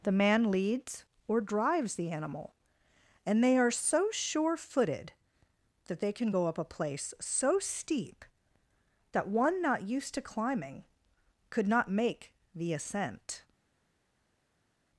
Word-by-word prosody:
The 205 - +1
man 205 +3 +5
leads 205 +7 -1 0.2
or 225 +2 +2
drives 220 - 0
the 170 -2 -4
animal 155 -3 -8 0.7
and 210 +6 +4
they 255 +1 +6
are 245 -1 +5
so 310 - +3
sure 335 -10 +1
footed 325 - -1 0.8
that 180 -4 -6
they 205 +2 -1
can 225 0 -1
go 180 -4 +2
up 165 +1 -3
a 165 - -2
place 145 -4 -5
so 290 +8 +2
steep 335 -4 -4 0.9
that - - 0
one 295 - +2
not 240 -9 0
used 275 +3 -3
to 275 - -2
climbing 240 +2 -4 0.6
could 225 -4 0
not 230 -3 +3
make 225 +4 -1 0.2
the 170 0 -4
ascent. 190 +6 -6
225 Hz, 130 wpm, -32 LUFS, 190-270 Hz, 0.9 s, they